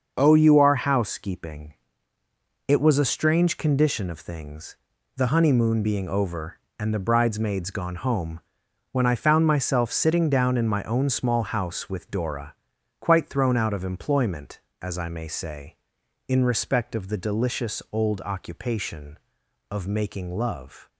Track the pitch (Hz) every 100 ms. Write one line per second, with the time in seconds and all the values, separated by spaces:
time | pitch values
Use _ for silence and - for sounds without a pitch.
0 | _ - 147 156 156 147 143 135 143 135
1 | 107 - 101 90 82 76 76 - _ _
2 | _ _ _ _ _ _ - 143 156 139
3 | 135 - 156 165 175 - 156 139 151 -
4 | 92 82 - 82 73 76 - - _ _
5 | _ - 127 160 160 127 113 113 107 104
6 | 92 98 95 85 80 - _ - 107 107
7 | 95 117 120 107 110 98 87 92 90 90
8 | 127 107 80 80 _ _ _ _ _ 127
9 | 123 123 156 156 160 147 - 127 120 -
10 | 160 170 165 131 127 123 117 101 - 123
11 | 139 - 123 120 107 113 90 - - 92
12 | - 98 80 71 71 _ _ _ _ _
13 | - 165 - 139 131 123 110 101 92 90
14 | - 143 113 80 71 - _ _ 92 87
15 | 85 82 80 - 85 73 71 _ _ _
16 | _ _ - 131 123 117 - 127 - 113
17 | 95 101 104 107 120 - 113 - - 110
18 | 110 101 95 95 - 87 123 113 - 78
19 | 73 73 _ _ _ _ _ 101 90 107
20 | 104 98 90 90 117 76 65 - -